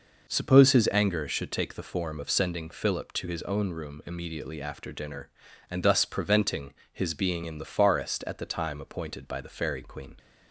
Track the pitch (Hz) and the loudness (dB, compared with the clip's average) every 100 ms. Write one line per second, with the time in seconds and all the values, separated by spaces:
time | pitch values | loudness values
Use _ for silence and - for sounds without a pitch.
0 | _ _ _ - - 135 135 127 104 104 | _ _ _ -6 8 10 10 8 4 2
1 | 104 85 73 - 90 - 87 - - 90 | 2 0 -4 -4 -4 -4 -4 -6 -6 -4
2 | 82 76 71 - 90 85 80 - 104 90 | -2 -4 -2 0 0 -2 -8 -2 0 0
3 | - - 90 85 - 101 101 82 76 73 | -4 -8 -4 -4 -2 0 0 -2 -6 -8
4 | 85 87 85 80 64 78 71 73 78 76 | -8 -6 -6 -6 -6 -6 -8 -8 -12 -8
5 | 76 69 - _ - - _ 90 98 98 | -8 -8 -12 _ -20 -20 _ 2 4 4
6 | - - 85 107 107 80 69 - _ - | 0 -2 2 2 2 -4 -8 -16 _ -4
7 | 87 80 92 85 82 78 71 - 101 80 | -4 0 -2 -2 -6 -8 -6 4 4 4
8 | 67 - - - - - 80 73 73 - | 0 -6 -6 -6 -6 -4 -4 -4 -8 -6
9 | 80 - 67 67 65 - 80 67 64 78 | -6 -8 -8 -8 -8 -4 -4 -4 -8 -12
10 | 67 - _ _ _ | -12 -16 _ _ _